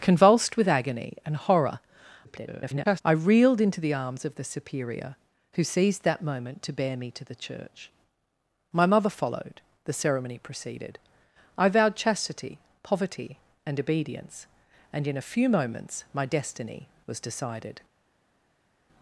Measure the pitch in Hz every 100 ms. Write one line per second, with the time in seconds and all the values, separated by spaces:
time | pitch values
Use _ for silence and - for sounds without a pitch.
0 | - 170 196 233 - - 190 143 123 117
1 | - - - 151 - 180 135 - _ _
2 | - - - - 113 - 131 139 208 185
3 | 160 160 165 226 247 233 214 180 156 139
4 | 127 127 151 - 131 - - 139 120 -
5 | - 139 _ _ _ - 156 180 202 185
6 | 175 156 151 131 120 139 - 143 135 127
7 | 123 - 131 - - - - - - _
8 | _ _ _ _ _ _ _ 170 175 214
9 | 202 - 127 123 - - _ _ - 139
10 | 156 135 127 120 - 139 120 120 117 -
11 | _ _ _ _ _ - 190 214 214 214
12 | 226 202 - - - 147 _ _ - 190
13 | 190 - 120 - _ _ - 143 135 160
14 | 143 - - - - _ _ _ _ 147
15 | 143 139 - 233 254 196 123 110 - -
16 | - 143 131 156 - - 113 117 131 _
17 | - 117 120 - 123 113 107 - _ _
18 | _ _ _ _ _ _ _ _ _ _